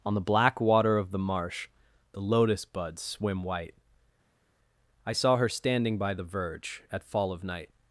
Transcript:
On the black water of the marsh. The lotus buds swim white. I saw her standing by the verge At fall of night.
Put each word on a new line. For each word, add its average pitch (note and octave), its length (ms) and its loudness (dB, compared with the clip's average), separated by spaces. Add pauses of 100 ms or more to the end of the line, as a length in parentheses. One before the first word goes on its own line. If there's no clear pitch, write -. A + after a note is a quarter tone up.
On G#2 120 -2
the G2+ 60 0
black G#2+ 380 4
water A2 380 6
of F#2+ 140 -2
the G2 80 -4
marsh. F#2+ 480 -4 (460)
The G2 80 -10
lotus A2 440 2
buds E2+ 360 -8
swim G2 420 -4
white. F2 320 -8 (1300)
I A2+ 80 -2
saw B2+ 240 4
her B2 100 4
standing A#2 500 0
by G2 160 -2
the F#2 100 -6
verge E2+ 680 -8
At F#2+ 120 -6
fall G2 280 -2
of F2+ 120 -8
night. F2 280 -10 (200)